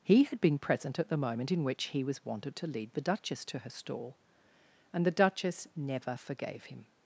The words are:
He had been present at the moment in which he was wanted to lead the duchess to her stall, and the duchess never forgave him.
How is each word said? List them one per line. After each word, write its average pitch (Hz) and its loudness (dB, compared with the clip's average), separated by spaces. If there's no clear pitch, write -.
He 233 8
had 269 0
been 147 6
present 135 -2
at 165 0
the 160 0
moment 127 0
in 175 2
which 131 0
he 139 -2
was 135 -4
wanted 117 -6
to 170 -4
lead 113 -6
the - -2
duchess 175 -2
to - -8
her 127 -10
stall, 127 -10
and 175 2
the 180 6
duchess 190 2
never 135 -4
forgave - -8
him. 123 -16